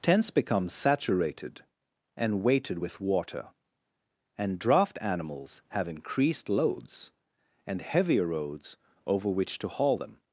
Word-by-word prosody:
Tents 205 +5 +5
become 95 -2 +2
saturated 140 -2 +1 0.6
and 105 -4 0
weighted 125 -6 +2
with 90 +3 -7
water, 95 0 -2 0.9
and 95 -3 -2
draft 195 - +4
animals 80 -9 -5
have 95 -4 -2
increased 135 - -1
loads, 100 - -1 0.5
and 95 -2 -5
heavier 170 - +2
roads 75 -2 -5 0.3
over 100 +1 +1
which 95 0 -1
to - - -5
haul - - +2
them. - - -9
100 Hz, 120 wpm, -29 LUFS, 85-135 Hz, 0.9 s, Tents